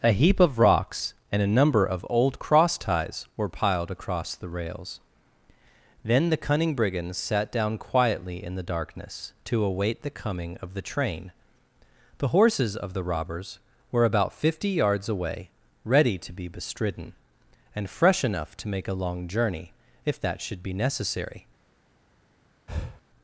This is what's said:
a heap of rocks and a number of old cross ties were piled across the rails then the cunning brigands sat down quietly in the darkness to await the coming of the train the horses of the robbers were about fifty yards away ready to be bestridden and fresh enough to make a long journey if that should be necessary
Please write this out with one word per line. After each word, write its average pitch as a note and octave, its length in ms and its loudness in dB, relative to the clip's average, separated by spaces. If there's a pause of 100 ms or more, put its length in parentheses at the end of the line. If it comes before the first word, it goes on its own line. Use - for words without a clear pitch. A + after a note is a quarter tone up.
a A#2 100 6
heap C#3+ 260 6
of D3 180 6
rocks F#2+ 560 4 (180)
and G#2 120 2
a G2+ 140 4
number B2+ 280 4
of F#2 240 -4
old B2+ 300 2
cross D#3+ 360 4
ties - 520 -2 (100)
were G#2 120 -2
piled F2+ 420 0
across F2+ 440 -4
the F2+ 140 -10
rails F2 500 -8 (1040)
then C3+ 280 2
the D#3+ 120 0
cunning D#3 300 0
brigands F#2 460 -2
sat G#2+ 320 -2
down A2 260 0
quietly F2+ 680 -2
in F#2 120 -6
the F#2 80 -6
darkness - 680 -8 (140)
to A2+ 180 0
await G2 380 0
the D3 80 -6
coming F2 500 -6
of F#2 140 -10
the F#2+ 80 -6
train F2+ 500 -4 (840)
the C3 120 0
horses D3 460 4
of F#2 180 -8
the F#2 100 -2
robbers E2+ 560 -4 (320)
were A#2+ 120 4
about G#2 300 4
fifty D#3+ 360 -2
yards G#2 380 2
away F2+ 440 -4 (340)
ready A#2+ 320 4
to - 160 -12
be F2+ 140 -8
bestridden F2 680 -6 (640)
and G#2 120 -4
fresh - 360 4
enough F#2+ 340 -2
to - 100 -10
make G2 200 -4
a G2 60 -2
long F2+ 340 -4
journey F2+ 440 -2 (320)
if - 180 -4
that F2+ 200 -2
should F#2 220 -8
be F#2 100 -6
necessary G2 720 -4 (1800)